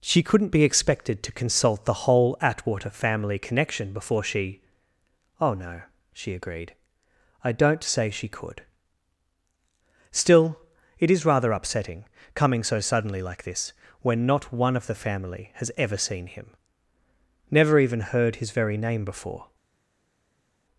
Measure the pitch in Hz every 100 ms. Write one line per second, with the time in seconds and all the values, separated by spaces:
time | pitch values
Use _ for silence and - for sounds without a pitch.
0 | - 180 - 214 202 156 147 - - 139
1 | - 107 - - 123 - 123 104 - 110
2 | - 123 120 - 135 117 - 98 101 -
3 | 120 110 104 101 - 120 156 - 101 98
4 | - 110 - 107 95 98 _ _ _ _
5 | _ _ _ _ 151 98 87 85 - _
6 | _ - - 90 - 82 85 _ _ _
7 | _ _ _ _ 127 113 151 160 - -
8 | 110 104 107 - - - _ _ _ _
9 | _ _ _ _ _ _ _ _ _ _
10 | _ - - 170 160 156 _ _ _ _
11 | 165 185 156 135 120 104 - 117 98 82
12 | - _ - - 147 120 107 110 - 117
13 | 107 98 90 87 - 87 - _ - _
14 | 127 113 120 139 - 120 127 127 - 107
15 | 110 98 92 90 101 - - - 120 101
16 | - 92 90 - - _ _ _ _ _
17 | _ _ _ _ _ 151 151 151 131 117
18 | 101 123 117 - 110 - 107 107 113 113
19 | 98 - - 85 - _ _ _ _ _
20 | _ _ _ _ _ _ _